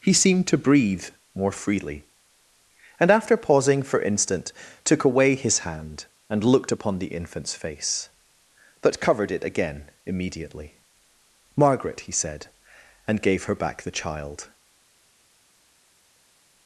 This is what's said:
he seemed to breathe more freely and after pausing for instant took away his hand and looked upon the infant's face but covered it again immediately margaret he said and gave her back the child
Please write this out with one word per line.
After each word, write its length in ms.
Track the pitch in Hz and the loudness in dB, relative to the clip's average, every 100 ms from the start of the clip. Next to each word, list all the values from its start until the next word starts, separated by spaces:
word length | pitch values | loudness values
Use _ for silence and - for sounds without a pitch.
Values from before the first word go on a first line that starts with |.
he 100 | - | 4
seemed 340 | 185 196 185 180 | 4 4 2 2
to 100 | 135 | 2
breathe 520 | 131 143 107 92 - _ _ | 4 4 4 -2 -8 _ _
more 160 | 92 98 | -4 -4
freely 560 | - - 101 73 76 _ _ _ _ _ _ _ _ - _ | -2 -4 -4 -4 -12 _ _ _ _ _ _ _ _ -20 _
and 100 | 175 | 4
after 260 | 214 - 226 | 4 4 0
pausing 460 | - 139 131 139 | 4 4 4 2
for 180 | 135 - | 0 -2
instant 520 | 98 104 - 92 - - - - | 0 -2 -2 -4 -6 -18 -20 -10
took 180 | - 151 | 0 2
away 320 | 139 127 135 | 4 4 4
his 240 | 135 113 - | 2 0 -2
hand 460 | 87 78 78 78 - _ _ | -4 -10 -12 -16 -20 _ _
and 160 | 107 | 0
looked 260 | 113 127 127 | 4 4 2
upon 280 | 117 110 92 | -4 -2 -4
the 140 | 92 | -6
infant's 400 | 85 87 85 71 | -8 -10 -10 -10
face 560 | - 85 73 - - - _ _ _ _ _ _ _ | -10 -10 -8 -8 -8 -10 _ _ _ _ _ _ _
but 200 | 151 - | -2 0
covered 320 | - 120 98 | 0 2 0
it 100 | 90 | -2
again 460 | 80 - 85 73 73 _ - | -4 -2 -4 -6 -16 _ -8
immediately 720 | 92 90 82 76 76 76 _ _ _ _ _ _ _ _ - | -6 -6 -8 -14 -14 -18 _ _ _ _ _ _ _ _ 2
margaret 500 | 143 131 87 - - | 2 2 -4 -10 -8
he 60 | |
said 340 | - 80 76 - _ _ - _ _ - | -6 -6 -10 -18 _ _ -20 _ _ -4
and 120 | 107 | 0
gave 240 | 101 92 | 2 0
her 120 | - 101 | -2 -4
back 260 | 80 - | -4 -6
the 80 | - | -10
child 600 | - 85 76 73 73 - _ _ _ _ _ _ _ _ _ _ _ _ _ _ _ _ _ _ _ _ _ | -8 -8 -8 -10 -14 -18 _ _ _ _ _ _ _ _ _ _ _ _ _ _ _ _ _ _ _ _ _